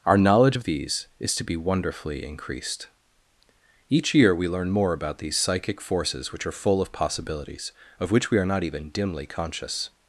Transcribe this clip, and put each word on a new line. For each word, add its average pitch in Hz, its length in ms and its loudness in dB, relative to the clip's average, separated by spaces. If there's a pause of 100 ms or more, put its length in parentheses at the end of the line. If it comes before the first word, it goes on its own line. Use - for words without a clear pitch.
Our 101 120 8
knowledge 110 400 6
of 123 80 -6
these - 440 -4 (120)
is - 160 -2
to - 80 -4
be 82 140 -4
wonderfully 82 640 -2
increased. - 640 -10 (1000)
Each 151 240 2
year 113 200 8
we 87 140 0
learn 90 240 -2
more 98 220 2
about 76 240 -6
these 76 200 -4
psychic 95 440 -2
forces 82 500 -4
which 85 140 -8
are 82 60 -4
full 98 280 2
of 90 120 -2
possibilities - 840 -6 (260)
of 85 120 -2
which 113 180 4
we 110 80 4
are 92 80 4
not 95 180 0
even 73 260 -6
dimly 85 360 -4
conscious. - 640 -8 (180)